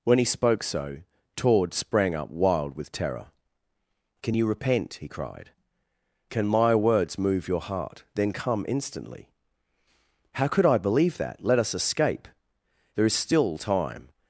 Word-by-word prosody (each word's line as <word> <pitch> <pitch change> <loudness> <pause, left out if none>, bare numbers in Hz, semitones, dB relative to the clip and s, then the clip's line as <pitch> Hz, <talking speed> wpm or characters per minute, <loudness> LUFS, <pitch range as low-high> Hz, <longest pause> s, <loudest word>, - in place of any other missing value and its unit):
When 120 +1 +6
he 125 - +3
spoke 115 -2 +2
so, 70 0 -4 0.4
Tord 110 -8 +3
sprang 95 -6 +1
up 75 - -6
wild 80 -5 +1
with 75 -1 -10
terror. - - -5 1.0
"Can 115 - -1
you 115 0 +2
repent?" 125 +1 -1
he - - -12
cried. - - -11 0.8
"Can 105 -2 -1
my 115 +2 +4
words 110 -1 +2
move 95 -3 -1
your - - 0
heart? - - -8
Then 105 0 0
come 110 -1 -3
instantly! 140 +2 -6 1.0
How 135 - 0
could 180 +3 +4
I - - +6
believe 150 - +2
that! - - -7
Let 125 0 +4
us 115 - +1
escape! - - 0 0.7
There 105 - +2
is 110 - +3
still 150 - +2
time." 95 +1 -3
110 Hz, 150 wpm, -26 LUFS, 95-120 Hz, 1.0 s, When